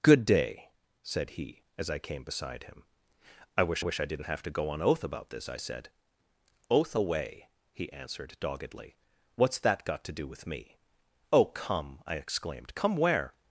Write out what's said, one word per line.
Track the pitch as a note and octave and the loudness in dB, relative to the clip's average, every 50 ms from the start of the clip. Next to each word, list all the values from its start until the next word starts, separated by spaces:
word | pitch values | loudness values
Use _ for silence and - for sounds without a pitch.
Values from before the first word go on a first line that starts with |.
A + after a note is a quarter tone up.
| - | 12
"Good | D3+ D3+ C3 A2 | 10 10 10 10
day," | A2 G#2 E2 C2 A1+ - - - - _ _ _ _ _ _ _ | 6 6 6 6 2 -4 -10 -16 -20 _ _ _ _ _ _ _
said | - - E2+ D2 - | -6 -4 -4 -4 -4
he, | - - D2 - - - _ _ _ | -6 -10 -10 -10 -10 -20 _ _ _
as | - G2 - | -8 -6 -6
I | D2+ D2 | -6 -6
came | - - D2+ C#2 B1+ | -6 -8 -10 -8 -8
beside | - - - D2 C2 B1+ - - | -10 -8 -8 -8 -8 -10 -10 -14
him. | - - - - _ _ _ _ _ _ _ _ - - - - _ _ | -16 -18 -20 -20 _ _ _ _ _ _ _ _ -20 -20 -20 -20 _ _
"I | - | 0
wish | F#2 E2 E2 | 0 2 0
wish | - - F2 - - | -2 -2 -4 -2 -2
I | D2 | -4
didn't | C#2+ D#2 C#2 C#2+ D#2+ | -4 -4 -8 -4 -6
have | D2+ - - | -6 -6 -6
to | E2+ D2+ | -6 -4
go | E2 D2+ D2+ | -2 -2 -2
on | D2 D#2 | -2 0
oath | E2 A2+ D#3+ D#3+ - | 2 2 2 2 -2
about | D2+ - - - _ | -8 -8 -8 -10 _
this," | - A#1 - | -12 -10 -8
I | - B1 - | -8 -10 -8
said. | - - B1 B1 - - _ _ _ _ _ _ _ _ _ _ _ _ _ _ _ _ | -8 -8 -10 -10 -12 -16 _ _ _ _ _ _ _ _ _ _ _ _ _ _ _ _
"Oath | A#2+ C#3+ D#3+ - - | 4 4 4 4 0
away," | A2+ G#2 E2+ E2 D#2 C#2+ - - - - _ _ _ _ _ _ | 0 0 2 0 -2 -2 -4 -10 -14 -20 _ _ _ _ _ _
he | - F2 - | -10 -10 -8
answered, | - C#2 C2+ B2 - - C#2 - - _ | -8 -14 -12 -10 -10 -10 -10 -12 -10 _
doggedly. | - D2+ C#2 C#2 C2+ C2+ - A1+ A1+ - _ _ _ _ _ _ _ _ _ | -6 -6 -4 -6 -8 -12 -12 -14 -16 -16 _ _ _ _ _ _ _ _ _
"What's | - B2 B2+ - - | 2 2 2 2 2
that | - A2+ G2 - - | 2 2 2 2 -2
got | - D2+ - _ | -4 -4 -4 _
to | - D#2+ | -10 -8
do | G2+ F#2 | -8 -8
with | E2 E2 - - | -8 -10 -12 -8
me?" | - D2+ B1+ - - - _ _ _ _ _ _ _ _ _ _ _ | -8 -8 -8 -10 -16 -20 _ _ _ _ _ _ _ _ _ _ _
"Oh, | - C#3 G#2+ | 6 6 6
come!" | - - - - - G2+ E2 D2 C#2 C2+ - - | 6 0 -10 -2 -2 -2 -2 -2 -6 -12 -14 -6
I | - E2 | -6 -6
exclaimed. | D2+ C#2 - - - - E2+ C#2+ A#1+ A#1+ - - | -6 -4 -6 -8 -6 -6 -6 -8 -8 -12 -12 -6
"Come | - - G#3 G#3 | 0 0 0 2
where?" | D3+ D#3+ F3 D#3+ F#2 C#2 - _ _ _ _ | 4 2 2 2 0 -2 -4 _ _ _ _